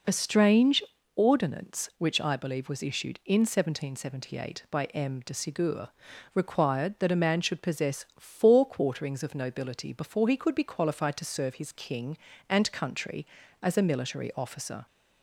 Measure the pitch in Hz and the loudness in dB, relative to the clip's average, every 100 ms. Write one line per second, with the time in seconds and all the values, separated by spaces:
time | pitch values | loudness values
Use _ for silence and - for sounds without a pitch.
0 | - 185 - 214 208 214 262 285 415 _ | -2 -2 2 6 8 8 6 2 -2 _
1 | _ - 220 269 156 - - - - _ | _ 2 4 4 2 -4 -10 -10 -10 _
2 | 160 - 156 135 135 131 131 139 143 - | -2 0 -2 -2 -4 -6 -6 -6 -6 -6
3 | 135 - - 202 220 - 165 147 143 131 | -8 -10 0 2 4 2 0 -2 -6 -8
4 | 139 131 - - 123 - - 151 139 151 | -8 -10 -10 -8 -8 -10 -6 -4 -4 -4
5 | 139 131 - 135 - 143 170 110 - _ | -4 -6 -8 -8 -8 -2 -2 -2 -10 _
6 | - - - 190 180 - 147 135 165 214 | -20 -20 -6 -4 -2 2 2 2 -2 -2
7 | 180 175 165 165 - 170 - 151 143 139 | 0 2 4 2 0 -4 -4 -2 -2 -2
8 | - _ - - 220 240 262 - 139 123 | -12 _ -20 6 8 8 6 0 -2 -2
9 | 143 139 156 139 127 127 127 123 - 123 | -6 -6 -6 -4 -4 -4 -6 -8 -10 -10
10 | 143 214 220 269 320 294 294 - 156 - | -6 2 2 4 0 0 -4 -2 -2 0
11 | 147 - - - 131 - 151 - - 120 | -4 -4 -8 -4 -4 -6 -14 -12 -10 -8
12 | 123 156 - - _ 196 208 - 135 139 | -8 -10 -14 -20 _ 0 0 -2 -6 -6
13 | - 156 - - - _ 180 208 185 131 | -8 -10 -12 -20 -20 _ 0 2 2 0
14 | 127 139 - - 127 - - 113 117 _ | -4 -6 -8 -6 -8 -8 -10 -12 -14 _
15 | _ _ | _ _